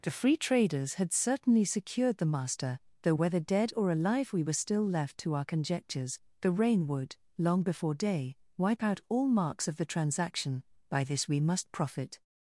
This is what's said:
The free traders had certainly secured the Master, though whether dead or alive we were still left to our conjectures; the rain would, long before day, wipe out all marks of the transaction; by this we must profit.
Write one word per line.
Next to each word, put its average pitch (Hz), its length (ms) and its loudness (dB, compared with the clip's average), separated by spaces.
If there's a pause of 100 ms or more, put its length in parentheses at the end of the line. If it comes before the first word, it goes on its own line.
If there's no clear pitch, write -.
The - 60 -2
free 262 260 2
traders 165 600 2
had 185 180 -2
certainly 233 500 2
secured 240 540 -2
the 180 80 0
Master, 131 540 -2 (240)
though 165 100 4
whether 165 300 2
dead 196 340 0
or 196 160 2
alive 196 420 0
we 165 120 0
were 156 80 0
still 208 340 0
left 160 320 -2
to 156 160 -2
our 143 100 -2
conjectures; 147 760 -4 (200)
the 185 120 2
rain 208 340 2
would, 139 300 -4 (200)
long 175 260 2
before 165 320 0
day, 147 420 -2 (200)
wipe 202 240 0
out 208 280 0
all 254 180 0
marks 202 400 0
of 160 80 -4
the 165 100 -2
transaction; 147 760 -2 (260)
by 139 140 0
this 135 240 -2
we 147 140 0
must 170 320 0
profit. - 480 -6 (220)